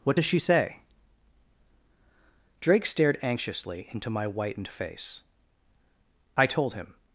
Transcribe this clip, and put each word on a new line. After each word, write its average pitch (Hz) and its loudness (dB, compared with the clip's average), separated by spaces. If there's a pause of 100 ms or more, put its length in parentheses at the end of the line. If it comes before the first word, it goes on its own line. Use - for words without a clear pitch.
"What 139 2
does 156 4
she 180 2
say?" 160 2 (1800)
Drake 196 4
stared 147 2
anxiously 110 -6
into 113 -6
my 107 -2
whitened 104 -6
face. - -6 (1160)
I 135 6
told 131 -2
him. 92 -14 (200)